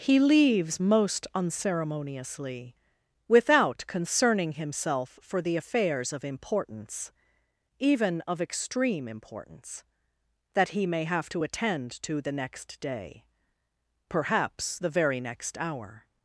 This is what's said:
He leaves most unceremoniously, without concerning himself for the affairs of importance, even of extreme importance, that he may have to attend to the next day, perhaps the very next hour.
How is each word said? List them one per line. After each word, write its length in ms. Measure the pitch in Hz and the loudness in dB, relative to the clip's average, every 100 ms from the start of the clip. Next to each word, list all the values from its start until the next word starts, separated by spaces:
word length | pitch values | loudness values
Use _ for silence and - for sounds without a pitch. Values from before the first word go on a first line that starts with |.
He 180 | - 269 | 6 6
leaves 600 | 277 302 285 214 160 160 | 8 8 8 4 0 0
most 480 | 190 220 202 - - | 4 4 4 -2 -4
unceremoniously, 1400 | 190 175 - 202 170 156 151 143 135 127 - 135 123 117 _ _ _ _ _ - | -2 -2 -2 -2 -2 -2 -4 -6 -10 -10 -8 -8 -8 -12 _ _ _ _ _ 6
without 560 | 233 - 294 165 - | 6 8 6 4 0
concerning 680 | - 185 175 - 240 214 165 | -6 -4 -2 2 4 4 0
himself 680 | 147 151 - 165 135 127 - | -4 -6 -4 -2 -2 -2 -12
for 220 | - 190 | -6 -4
the 120 | 170 | 0
affairs 560 | 170 - 240 190 139 127 | -2 0 0 2 0 -4
of 140 | 143 | -6
importance, 880 | 143 131 - 208 - 110 107 - - _ _ _ _ _ _ _ | -8 -8 -2 -2 -2 -10 -12 -12 -12 _ _ _ _ _ _ _
even 440 | 277 277 208 170 | 2 2 2 -2
of 200 | - 170 | -4 -4
extreme 680 | 175 - - 254 262 175 120 | -4 -4 -4 -2 0 -2 -6
importance, 760 | 110 - 107 - 80 - - _ _ _ _ _ _ _ | -12 -12 -14 -14 -18 -18 -18 _ _ _ _ _ _ _
that 140 | - 180 | 0 2
he 180 | 202 185 | 0 -2
may 160 | 170 | -2
have 260 | 160 170 - | -2 -4 -4
to 160 | 180 | -4
attend 580 | 156 - 226 160 123 - | -4 -2 -2 -2 -6 -10
to 180 | - 151 | -6 -4
the 100 | 143 | -4
next 480 | 143 127 - - - | -6 -6 -10 -18 -10
day, 460 | 143 123 87 - _ _ _ _ _ _ _ _ _ | -8 -6 -10 -16 _ _ _ _ _ _ _ _ _
perhaps 680 | 170 - 214 135 - - - | -2 0 0 0 -6 -8 -4
the 140 | 170 | -2
very 320 | 165 151 127 | 2 2 0
next 340 | 123 117 - - | -6 -8 -10 -6
hour. 500 | 165 139 101 110 _ _ | -6 -6 -10 -16 _ _